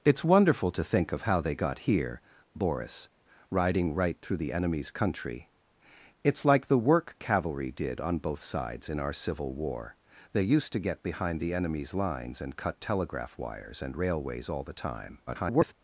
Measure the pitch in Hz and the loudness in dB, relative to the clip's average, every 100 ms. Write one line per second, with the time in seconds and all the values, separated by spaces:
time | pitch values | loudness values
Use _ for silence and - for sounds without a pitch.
0 | 151 139 160 190 185 - 90 87 80 107 | 4 4 6 8 8 6 2 0 2 2
1 | 80 73 110 92 78 73 78 65 - 95 | 2 0 2 2 2 0 -2 0 2 2
2 | 62 60 _ - _ - 90 65 58 - | 2 -6 _ -20 _ -2 0 0 -4 -10
3 | - _ _ - _ 92 90 90 87 78 | -14 _ _ -20 _ 0 2 2 2 2
4 | 90 80 - 87 73 78 87 80 69 - | 0 -2 -4 -2 -2 0 0 0 -4 0
5 | 110 - 65 62 - _ _ _ _ - | 0 0 -8 -10 -14 _ _ _ _ -20
6 | - _ 147 139 143 139 - 135 113 170 | -20 _ 0 2 4 4 4 2 6 4
7 | - - - 101 80 69 65 64 71 58 | 2 -14 0 2 2 -4 -6 -4 -4 -2
8 | 78 85 80 71 - 78 58 60 - 73 | -2 -2 -2 -6 -6 -4 -4 -8 -6 -4
9 | 71 78 - 73 69 65 76 60 58 - | -4 -4 -4 -4 -6 -4 -4 -6 -10 -16
10 | _ - - 110 98 147 - 110 92 80 | _ -20 -4 0 4 2 2 -4 -4 -4
11 | 90 80 90 82 85 87 87 78 69 92 | -6 -2 -2 -2 -2 0 0 -2 -4 -2
12 | 98 67 62 65 69 - 87 - - 101 | -2 -4 -8 -8 -10 -4 -6 -6 -4 -2
13 | 82 64 60 - 60 52 50 - 67 67 | -2 -4 -8 -8 -10 -10 -14 -10 -8 -2
14 | 90 82 67 60 65 73 67 - 76 57 | 0 0 -4 -6 -6 -6 -6 -8 -8 -8
15 | 50 76 - - 90 123 165 - | -12 -14 -10 -4 0 2 0 -2